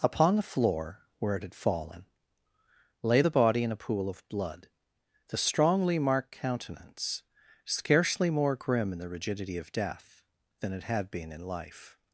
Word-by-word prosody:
Upon 165 +5 +5
the 210 - +3
floor, 80 - -1 0.2
where 100 -1 0
it 95 - -6
had - - -10
fallen, 85 +2 -3 1.0
lay 120 +4 +7
the 170 - +6
body 120 -4 +5
in 115 - 0
a - - -4
pool 100 -2 -3
of 95 - -8
blood, 95 -4 -6 0.6
the - - -6
strongly 175 +2 +4
marked 135 -2 +1
countenance 125 -2 -5 0.4
scarcely 175 +4 +4
more 145 -3 +2
grim 115 -7 0
in - - -8
the 90 0 -8
rigidity 95 +1 -5
of 85 - -10
death - - -6 0.4
than 100 - -3
it 95 -1 -7
had 105 -5 -2
been 80 -3 -8
in 85 +3 -12
life. 90 -3 -10
110 Hz, 165 wpm, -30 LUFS, 90-135 Hz, 1.0 s, lay